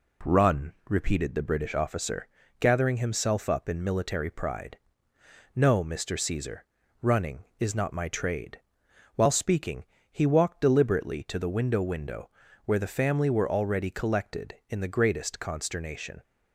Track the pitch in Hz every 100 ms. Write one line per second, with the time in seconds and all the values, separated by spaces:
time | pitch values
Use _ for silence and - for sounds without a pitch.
0 | _ _ 71 92 101 76 78 _ - 101
1 | - 95 78 65 73 76 76 71 76 85
2 | - 50 - _ _ _ 123 123 131 123
3 | 117 110 110 107 - 76 - 85 92 92
4 | 90 90 76 - 80 57 - - _ _
5 | _ _ - - _ 127 139 107 80 80
6 | - 85 - 80 65 53 _ _ _ _
7 | 117 117 82 65 - _ 110 110 98 85
8 | 85 - 90 78 - - _ _ _ _
9 | _ - 113 - - 170 - 64 - _
10 | _ - 147 151 170 _ 139 131 127 95
11 | - 78 - 90 87 101 123 113 92 85
12 | 69 55 - _ - - - 104 98 -
13 | 135 143 143 117 98 101 101 98 92 -
14 | 113 107 - - - - _ 104 95 107
15 | 113 80 - - - 78 - 87 82 76
16 | - - _ _ _